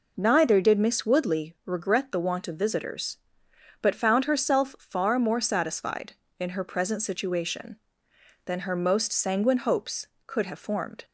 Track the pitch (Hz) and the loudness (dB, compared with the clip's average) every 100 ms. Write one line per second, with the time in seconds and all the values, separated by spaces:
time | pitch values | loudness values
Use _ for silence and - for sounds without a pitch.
0 | _ - 202 285 277 196 190 208 220 - | _ -2 2 4 6 6 6 4 4 0
1 | 214 285 262 160 156 _ - 175 180 226 | 2 2 4 -2 -4 _ -6 -4 2 0
2 | 269 180 170 180 175 156 214 175 - - | 2 -2 -2 -2 -6 -2 -2 -2 -6 -8
3 | - - _ _ _ _ - _ 214 214 | -10 -10 _ _ _ _ -20 _ 0 2
4 | 226 240 262 294 - 269 269 - - 185 | 2 2 2 -2 2 2 0 -8 -8 -2
5 | 196 247 226 233 220 190 165 - - - | 0 0 0 0 -2 -2 -2 -6 -6 -8
6 | - - _ _ 180 185 180 180 185 214 | -10 -18 _ _ -6 -6 -4 -2 -2 -2
7 | - 180 185 175 170 - - - _ _ | -4 -4 -2 -2 -2 -8 -10 -16 _ _
8 | _ _ _ _ - 180 190 180 175 208 | _ _ _ _ -6 -6 -2 0 2 2
9 | - - 190 190 220 254 247 160 - - | 0 -2 0 2 2 2 2 0 -2 -10
10 | - _ - - 185 160 - 208 - - | -12 _ -6 -4 -4 -8 -6 -4 -4 -10
11 | - | -18